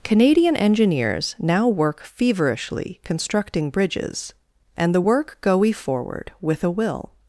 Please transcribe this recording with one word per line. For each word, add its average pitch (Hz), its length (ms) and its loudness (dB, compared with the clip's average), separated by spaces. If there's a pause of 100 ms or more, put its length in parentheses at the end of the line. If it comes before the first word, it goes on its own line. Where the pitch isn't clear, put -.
Canadian 302 520 4
Engineers 175 840 0
now 180 280 0
work 156 360 0
feverishly - 1000 -2
constructing 170 680 -2
bridges, - 640 -4 (420)
and 170 180 2
the 180 80 4
work 233 420 0
goe 196 300 2
forward - 680 -8
with 156 240 -2
a 175 60 0
will. 185 400 -4 (180)